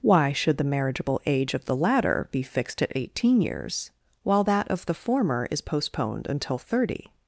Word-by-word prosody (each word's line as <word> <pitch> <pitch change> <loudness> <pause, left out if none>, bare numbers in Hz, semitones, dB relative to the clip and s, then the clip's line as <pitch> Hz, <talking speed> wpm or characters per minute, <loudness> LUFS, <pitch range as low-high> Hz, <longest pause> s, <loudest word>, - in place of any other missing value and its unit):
Why 155 -8 +6
should 150 +1 +2
the 150 - 0
marriageable 135 -1 -1
age 135 -3 +1
of - - -3
the 130 - 0
latter 235 - +2
be 135 - -1
fixed 130 -1 -4
at - - +1
eighteen 235 - +3
years, - - -3 0.3
while 200 +1 +4
that 205 -1 +2
of 185 -2 -3
the 170 - 0
former 170 - 0
is 150 - -1
postponed 125 -7 -3
until 140 -2 -2
thirty? 235 - -2
145 Hz, 180 wpm, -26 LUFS, 135-200 Hz, 0.3 s, Why